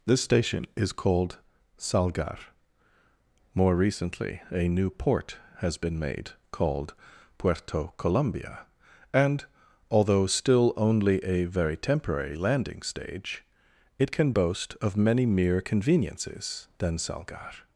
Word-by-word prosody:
This 125 +2 +5
station 120 -2 +2
is - - -1
called 90 -2 0 0.4
Salgar. 90 -2 -1 1.1
More 95 0 +4
recently 90 -1 -1
a 90 -1 0
new 95 +2 +1
port - - -1 0.2
has - - -2
been 85 -1 -4
made, 70 -4 -6 0.2
called 70 +1 -3 0.4
Puerto - - -2
Colombia, - - -1 0.5
and, 140 +1 +3 0.5
although 105 -3 +5
still 120 +5 +5
only 105 -3 +3
a 90 -1 0
very 85 -3 -1
temporary 145 +8 -1
landing - - -1
stage, - - -7 0.6
it 135 +1 +2
can 155 -4 +3
boast 95 -5 0
of 105 -2 -1
many 115 +4 +4
mere 90 -3 +3
conveniences 110 - -1
than 85 -2 -2
Salgar. 80 - -8
95 Hz, 115 wpm, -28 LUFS, 90-115 Hz, 1.1 s, This